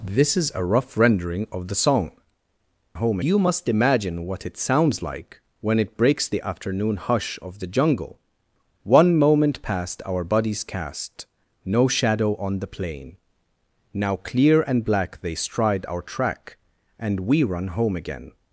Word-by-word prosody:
This 140 +9 +2
is 165 -6 +1
a 90 - -2
rough 125 +7 0
rendering 105 -3 +2
of 90 -1 -8
the 100 - -5
song, 115 - +3 0.8
home 115 -4 -1
you 185 +9 +3
must 180 -4 +1
imagine 110 -8 +1
what 95 0 -7
it - - -10
sounds - - +2
like - - -10 0.2
when 110 +1 +1
it 110 -3 -2
breaks 135 +6 +3
the - - -3
afternoon 100 +3 -3
hush 115 +3 -2
of 95 +2 -14
the 95 - -7
Jungle: 135 - 0 0.6
One 170 +1 +7
moment 150 -1 +4
past 90 -3 -5
our 90 -2 -3
bodies 110 +3 0
cast 85 -8 -8 0.4
No 115 +7 +3
shadow 110 -5 +2
on 100 -1 -4
the 100 - -6
plain; 85 -10 -9 0.7
Now 100 -1 -2
clear 145 - +4
and 125 -6 -1
black 100 -5 -1
they 85 -3 -6
stride 105 +2 -1
our 90 0 -6
track, - - -5 0.4
And 100 -4 -3
we 140 +11 +3
run 95 -4 -4
home 110 +1 -1
again. 85 - -10
105 Hz, 160 wpm, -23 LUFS, 95-125 Hz, 0.8 s, One